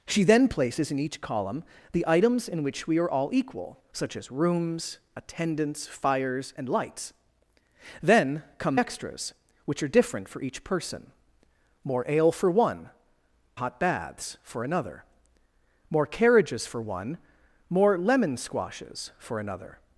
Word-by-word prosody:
She 210 Hz, -, +4 dB
then 225 Hz, +7 st, +8 dB
places 135 Hz, -, -1 dB
in 140 Hz, -, -1 dB
each 155 Hz, +3 st, -5 dB
column 115 Hz, +5 st, -4 dB, 0.3 s
the 170 Hz, -1 st, 0 dB
items 230 Hz, +9 st, +4 dB
in 170 Hz, -4 st, -4 dB
which 140 Hz, +3 st, -4 dB
we 160 Hz, 0 st, +2 dB
are 175 Hz, +1 st, +2 dB
all 135 Hz, -1 st, 0 dB
equal, 265 Hz, -1 st, -3 dB
such -, -, -5 dB
as -, -, -11 dB
rooms, 165 Hz, +2 st, -1 dB, 0.2 s
attendance, 155 Hz, -3 st, -4 dB
fires, 130 Hz, -1 st, -1 dB
and 135 Hz, -5 st, -8 dB
lights. -, -, -3 dB, 0.9 s
Then 145 Hz, +3 st, +5 dB
come 245 Hz, -, +1 dB
extras, 240 Hz, 0 st, -2 dB, 0.3 s
which -, -, -3 dB
are -, -, 0 dB
different 220 Hz, -, +3 dB
for -, -, -12 dB
each 130 Hz, -1 st, -7 dB
person: 185 Hz, -5 st, -5 dB, 0.7 s
more 125 Hz, -2 st, -2 dB
ale 160 Hz, +2 st, +5 dB
for 190 Hz, -, +2 dB
one, 130 Hz, -, +2 dB, 0.6 s
hot -, -, -6 dB
baths -, -, -2 dB
for -, -, -7 dB
another; -, -, -4 dB, 0.9 s
more 150 Hz, -2 st, +2 dB
carriages 215 Hz, -, +5 dB
for 120 Hz, -, -7 dB
one, 110 Hz, -, -7 dB, 0.5 s
more 200 Hz, +3 st, +5 dB
lemon 195 Hz, -, +3 dB
squashes -, -, -7 dB
for 110 Hz, -, -7 dB
another. 100 Hz, -4 st, -10 dB
155 Hz, 140 wpm, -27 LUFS, 130-185 Hz, 0.9 s, then